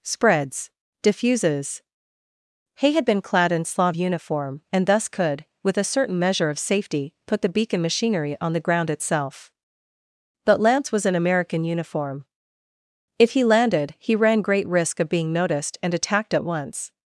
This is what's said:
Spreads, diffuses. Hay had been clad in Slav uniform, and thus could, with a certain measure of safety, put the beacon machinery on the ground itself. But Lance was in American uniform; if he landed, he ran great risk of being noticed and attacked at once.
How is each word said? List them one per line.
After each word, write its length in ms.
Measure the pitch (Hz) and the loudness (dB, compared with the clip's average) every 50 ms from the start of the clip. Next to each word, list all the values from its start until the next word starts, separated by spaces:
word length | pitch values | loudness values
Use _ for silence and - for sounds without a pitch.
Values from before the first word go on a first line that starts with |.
| _ | _
Spreads, 680 | - - _ - 220 180 151 139 131 - - - - _ _ _ _ _ _ - | -10 -4 _ 2 2 4 2 0 -4 -8 -12 -12 -14 _ _ _ _ _ _ 0
diffuses. 800 | 208 202 - - 240 254 226 - 165 147 143 139 - - - _ _ _ _ _ _ _ _ _ _ _ _ _ _ _ _ _ _ _ | 0 0 2 0 0 0 2 0 0 0 -2 -6 -8 -12 -12 _ _ _ _ _ _ _ _ _ _ _ _ _ _ _ _ _ _ _
Hay 160 | - - 285 294 | 0 0 2 2
had 120 | 330 240 | 2 2
been 160 | 240 214 196 | 2 0 0
clad 300 | - - - 180 175 175 | 0 0 2 2 2 2
in 140 | 175 165 165 | 2 0 -2
Slav 320 | - - - 180 180 170 | -4 0 0 0 0 0
uniform, 680 | 170 180 185 180 165 - - 160 147 143 135 135 151 _ _ | 0 -2 -2 -2 -4 -4 -4 -4 -4 -4 -6 -8 -12 _ _
and 160 | - 185 185 | -2 0 2
thus 220 | 180 196 220 - - | 2 2 2 0 -4
could, 340 | - - 180 156 143 143 - _ _ _ | -4 -2 -2 -2 -2 -4 -8 _ _ _
with 160 | - 196 185 | -2 -2 0
a 60 | 208 196 | 0 -2
certain 340 | - - 269 269 - 185 | -2 0 -2 -2 0 0
measure 320 | 175 175 185 190 - 170 151 | 0 0 0 0 0 0 -2
of 80 | 147 | -2
safety, 560 | - - - 196 202 196 - - 147 139 147 _ _ _ | -4 -2 -2 -2 -2 -2 -2 -4 -4 -4 -4 _ _ _
put 140 | - 220 208 | -4 -2 0
the 100 | - 190 | 0 0
beacon 300 | 170 208 226 - - 175 | 0 0 -2 0 -2 -2
machinery 560 | 165 165 - - 233 233 214 170 147 147 147 - | -2 -2 -2 -2 0 0 0 0 -2 -4 -4 -4
on 140 | - 165 160 | -4 -2 -2
the 80 | 165 | -2
ground 280 | - - 170 170 165 160 | 0 0 0 0 0 -2
itself. 640 | 151 - - - 170 151 143 135 - - - - _ _ _ _ _ _ _ _ _ _ _ _ _ _ _ _ _ _ _ | -4 -4 -2 -2 -2 -2 -2 -4 -10 -14 -20 -20 _ _ _ _ _ _ _ _ _ _ _ _ _ _ _ _ _ _ _
But 160 | 214 208 - | 2 4 6
Lance 320 | 208 226 254 277 277 - - | 6 4 4 4 0 -2 -4
was 120 | 208 - | 0 0
in 120 | 196 185 | 0 0
American 480 | 170 170 175 180 180 170 - - 165 165 | 2 2 2 2 0 0 0 -2 -4 -2
uniform; 600 | 165 170 170 156 - - 156 147 139 135 143 139 _ _ _ _ _ _ _ _ _ _ _ _ _ _ _ _ _ _ | -2 -2 -4 -4 -4 -4 -6 -4 -4 -8 -10 -12 _ _ _ _ _ _ _ _ _ _ _ _ _ _ _ _ _ _
if 140 | _ 233 226 - | _ 2 4 4
he 100 | 269 247 | 2 4
landed, 500 | 226 214 226 240 233 196 156 147 143 - _ | 4 4 4 4 2 2 0 -2 -4 -8 _
he 160 | - - 226 | -2 -2 0
ran 260 | 208 220 220 226 220 | 2 4 2 2 2
great 280 | 185 - 196 202 - | 0 0 -2 -2 -2
risk 320 | - 180 175 165 - - - | 0 0 0 0 0 -2 -4
of 100 | 165 156 | -2 -2
being 240 | - 170 160 160 160 | 0 -2 -2 -2 0
noticed 460 | 165 180 185 156 143 147 - - - | 0 0 0 -2 -4 -4 -8 -10 -6
and 120 | - 175 175 | -4 -4 -2
attacked 400 | 170 - - 214 202 220 _ - | -2 -2 -2 -2 -2 -2 _ -2
at 100 | 147 - | -2 -2
once. 480 | 170 170 156 139 135 - - - - _ _ _ | -2 -4 -6 -6 -8 -12 -12 -14 -14 _ _ _